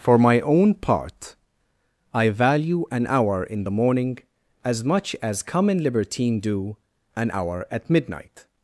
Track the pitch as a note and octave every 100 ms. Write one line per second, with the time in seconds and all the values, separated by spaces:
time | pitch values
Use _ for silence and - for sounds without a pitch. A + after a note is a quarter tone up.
0 | - A#2+ A#2+ A#2+ C#3+ D#3+ G#3 G3 - F#2
1 | C2+ _ - _ _ _ _ _ _ _
2 | _ A2+ A2+ G2+ B2 D3 D#3+ F3 - B2
3 | A#2+ C3+ G#2+ F#2+ - G#2+ G2 G#2 B2 B2+
4 | B2+ B2 _ _ _ _ B2+ A2+ B2 F#3+
5 | - - A2+ G2+ - E3+ G#2 F#3+ D3 A#2
6 | G2+ - A#2+ A2 G#2+ G2+ G2 G#2+ _ _
7 | _ A2 A2+ F#2+ F2 F2 - A2+ - E3
8 | - D2+ - - _ _